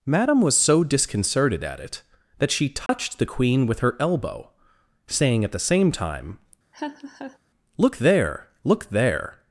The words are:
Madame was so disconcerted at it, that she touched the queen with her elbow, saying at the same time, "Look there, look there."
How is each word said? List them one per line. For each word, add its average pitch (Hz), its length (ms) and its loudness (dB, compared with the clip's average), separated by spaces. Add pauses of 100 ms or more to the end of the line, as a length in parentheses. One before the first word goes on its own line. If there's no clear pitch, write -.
Madame 240 360 2
was 156 160 2
so 160 260 4
disconcerted 131 800 0
at 67 160 -10
it, 65 220 -14 (380)
that 143 120 0
she 143 180 0
touched - 500 -4
the - 60 2
queen 127 440 2
with 117 140 -2
her 123 180 0
elbow, 156 500 -4 (580)
saying 120 360 2
at 98 100 -4
the 95 60 -6
same 185 320 2
time, 76 460 -8 (1400)
"Look 254 200 2
there, 143 500 2 (160)
look 214 260 0
there." 101 500 0 (120)